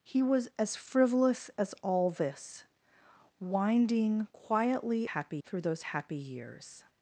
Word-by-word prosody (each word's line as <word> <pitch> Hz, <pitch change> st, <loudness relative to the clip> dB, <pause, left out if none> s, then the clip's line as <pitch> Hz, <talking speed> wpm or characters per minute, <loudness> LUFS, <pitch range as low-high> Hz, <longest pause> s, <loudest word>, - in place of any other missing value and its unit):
He 265 Hz, -, 0 dB
was 260 Hz, -2 st, +2 dB
as 215 Hz, -1 st, 0 dB
frivolous 255 Hz, -1 st, +3 dB
as 205 Hz, -1 st, -2 dB
all 185 Hz, -2 st, +2 dB
this, 140 Hz, -5 st, -6 dB, 0.7 s
winding 215 Hz, +3 st, +2 dB
quietly 230 Hz, 0 st, 0 dB
happy 150 Hz, -6 st, -5 dB
through 185 Hz, -, -6 dB
those 165 Hz, -2 st, -3 dB
happy 150 Hz, +1 st, -5 dB
years. 130 Hz, -4 st, -13 dB
215 Hz, 120 wpm, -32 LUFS, 170-240 Hz, 0.7 s, frivolous